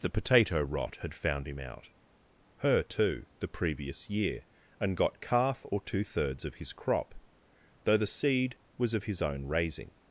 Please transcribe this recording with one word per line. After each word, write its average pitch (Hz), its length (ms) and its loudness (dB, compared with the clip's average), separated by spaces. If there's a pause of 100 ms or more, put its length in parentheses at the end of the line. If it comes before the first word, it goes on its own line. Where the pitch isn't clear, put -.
The - 80 -2
potato 110 520 4
rot 69 360 -4
had 78 160 -8
found 71 340 -2
him 69 120 -8
out 64 320 -12 (640)
her, 123 260 2
too, 85 420 0 (140)
the 92 80 -2
previous 69 600 -2
year, 95 380 -2 (340)
and 98 160 0
got 87 240 2
calf 127 500 0
or 101 120 0
two 101 220 -2
thirds 69 420 -2
of 71 100 -6
his - 180 -8
crop, - 420 -2 (680)
though 107 120 6
the 104 80 4
seed 131 520 0 (200)
was 117 160 2
of 107 120 -2
his 98 160 -2
own 71 240 0
raising. 78 480 -2 (160)